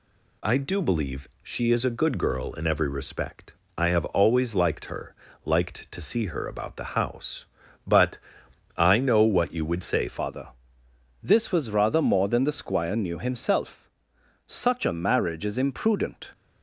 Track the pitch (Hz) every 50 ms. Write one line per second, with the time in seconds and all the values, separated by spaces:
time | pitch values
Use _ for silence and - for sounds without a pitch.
0 | _ _ _ _ _ _ _ _ - 107 120 139 135 - 190 202 180 - 90 78
1 | 73 67 67 67 - - _ _ _ - - - 120 117 120 117 120 127 117 120
2 | 156 160 - 87 85 69 65 64 65 69 67 71 80 82 78 - 78 71 69 69
3 | 67 - - - 69 - - - - - - _ _ _ _ - 85 87 90 85
4 | 82 - - 98 101 110 120 127 131 117 107 95 87 85 78 - - - - -
5 | - - _ _ - - - _ _ 73 80 87 90 - - - - _ - -
6 | 78 - - 117 110 87 76 57 53 53 57 - 53 53 - - 58 - - 120
7 | 92 - - - - - - - - _ _ _ - - - _ _ - 104 98
8 | 90 90 - - _ - - - - _ _ _ _ _ _ - 85 90 98 117
9 | 135 135 117 107 110 113 101 87 82 - - 82 80 78 85 90 - - - 73
10 | 62 62 - - 73 71 69 73 67 - - _ _ _ _ _ _ _ _ _
11 | _ _ _ _ - 120 196 233 - - - 170 139 113 101 104 104 110 123 165
12 | 151 120 104 92 95 101 117 120 135 147 147 - - - - 87 82 85 101 113
13 | 101 85 85 80 92 127 127 - - - 196 - - - - - _ _ _ _
14 | _ _ _ _ _ _ _ _ _ - - - - 247 247 - - 107 87 82
15 | 85 101 120 127 101 85 80 82 101 104 101 123 131 139 131 - - 220 220 151
16 | - - - _ - - - _ _ _ _ _